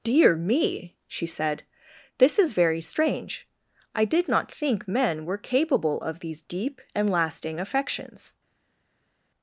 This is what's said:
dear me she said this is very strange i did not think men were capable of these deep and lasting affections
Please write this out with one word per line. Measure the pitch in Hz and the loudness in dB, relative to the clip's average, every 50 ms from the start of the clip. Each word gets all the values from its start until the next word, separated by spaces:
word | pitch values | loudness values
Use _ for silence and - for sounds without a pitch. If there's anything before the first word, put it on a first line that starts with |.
| _ | _
dear | 226 240 302 330 208 165 | 2 4 6 6 6 4
me | 165 165 180 240 311 311 165 101 - - 170 _ _ _ | 2 0 0 0 0 0 -2 -2 -6 -10 -14 _ _ _
she | _ - - 170 | _ -8 -6 -2
said | 165 - - 156 156 151 - - _ _ _ _ - - - - _ _ | -2 0 0 0 -2 -2 -4 -8 _ _ _ _ -20 -20 -20 -20 _ _
this | - 254 302 - - | 4 4 6 6 4
is | 381 294 208 | 4 2 2
very | 180 175 165 160 165 | 2 2 2 2 0
strange | 170 - - - 311 302 185 123 92 - - - - _ _ _ _ _ _ _ _ _ _ | -2 0 0 2 0 0 0 -4 -6 -8 -10 -10 -12 _ _ _ _ _ _ _ _ _ _
i | 214 220 | -2 0
did | 208 311 339 359 | 2 2 0 2
not | - 226 170 - - | 2 0 0 -2 -4
think | - - 294 294 233 180 - | -8 -4 -2 -2 -2 -2 -2
men | - 190 254 269 190 160 156 156 | -4 -2 0 0 0 -2 -4 -4
were | 160 190 | -6 -6
capable | 208 - - 247 269 320 311 294 196 160 156 147 - | -6 -6 -2 0 0 2 2 0 0 0 -2 -2 -2
of | - 160 160 170 | -4 -6 -6 -6
these | - 160 156 - | -8 -6 -6 -6
deep | - - 165 180 214 269 - - - _ _ | -6 -6 -6 -4 -4 -6 -6 -10 -20 _ _
and | 202 208 208 | -2 0 0
lasting | 190 170 165 160 - - - 160 160 156 | 2 0 0 0 -2 -4 -4 -6 -6 -6
affections | 190 - - 269 277 - - - - - - - - - _ _ _ _ _ _ _ _ _ _ _ _ _ _ _ _ _ _ _ _ _ _ | -6 -2 -2 -2 -2 -2 -6 -6 -8 -12 -6 -6 -6 -6 _ _ _ _ _ _ _ _ _ _ _ _ _ _ _ _ _ _ _ _ _ _